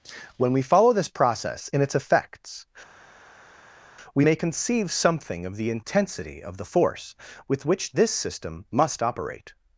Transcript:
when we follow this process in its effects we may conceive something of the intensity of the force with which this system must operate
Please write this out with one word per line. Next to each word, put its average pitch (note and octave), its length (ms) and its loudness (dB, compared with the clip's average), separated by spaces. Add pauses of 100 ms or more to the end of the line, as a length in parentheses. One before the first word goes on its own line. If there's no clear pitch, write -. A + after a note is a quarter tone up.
(360)
when B2 140 2
we C3 120 2
follow G#3+ 300 6
this G3 200 -2
process A2+ 600 0
in C#3+ 80 2
its C#3 120 2
effects - 760 -2 (1500)
we C#3 100 6
may D#3 140 6
conceive F3 580 -2
something G2 540 0
of F#2+ 100 -8
the A2 140 -2
intensity A2+ 720 -4
of F#2 160 -12
the F#2 100 -10
force - 460 0 (320)
with C3+ 180 -2
which - 280 -2
this G#3 200 2
system E2+ 580 -8
must D3 300 0
operate F2+ 540 -6 (220)